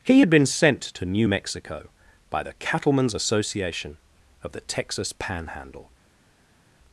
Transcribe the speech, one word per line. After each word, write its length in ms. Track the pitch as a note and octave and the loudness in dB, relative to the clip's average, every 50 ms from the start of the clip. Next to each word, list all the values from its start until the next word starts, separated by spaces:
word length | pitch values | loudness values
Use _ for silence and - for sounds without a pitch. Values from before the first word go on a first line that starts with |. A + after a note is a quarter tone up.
| _ | _
He 180 | - B3+ C4+ | 6 6 8
had 120 | C#4 F3+ | 8 8
been 160 | D#3+ D3+ C#3 | 6 6 6
sent 340 | C3 - - E3+ D3+ A#2+ - | 4 2 4 4 4 4 2
to 240 | - - _ - F#2 | -6 -12 _ -8 -6
New 240 | F2+ F#2+ G#2 A2+ | -2 0 0 2
Mexico 600 | G#2 G2 F#2+ - - - F2+ - - D#2+ C#2 - - _ _ _ - _ _ _ _ | 2 2 0 -2 -8 -12 -12 -12 -12 -12 -12 -12 -16 _ _ _ -20 _ _ _ _
by 140 | - D#2 | -6 -6
the 100 | D2 C#2 - _ | -6 -8 -14 _
Cattlemen's 560 | - - - E3 - D3 C#3+ C3+ C3 B2 G2 | -6 -4 -4 0 0 2 2 2 2 0 -2
Association 800 | E2+ - - A2+ G#2+ G#2 - - G#2 F#2 F2 E2 - - D#2 D2 _ _ _ _ _ _ _ _ _ | -4 -2 0 0 0 0 -2 -4 -6 -6 -6 -6 -8 -12 -12 -16 _ _ _ _ _ _ _ _ _
of 100 | - F2 | -14 -14
the 100 | - - | -14 -12
Texas 520 | _ - - - - - - - G2 - - | _ -8 -8 -8 -6 -6 -8 -8 -8 -8 -8
Panhandle. 760 | _ - - F#2+ E2+ E2 D#2 - D#2 C2+ C2+ C2+ C#2 - _ _ _ _ _ _ _ _ _ _ _ _ _ _ _ _ _ _ _ _ _ | _ -8 -8 -8 -8 -8 -10 -14 -14 -16 -16 -20 -20 -20 _ _ _ _ _ _ _ _ _ _ _ _ _ _ _ _ _ _ _ _ _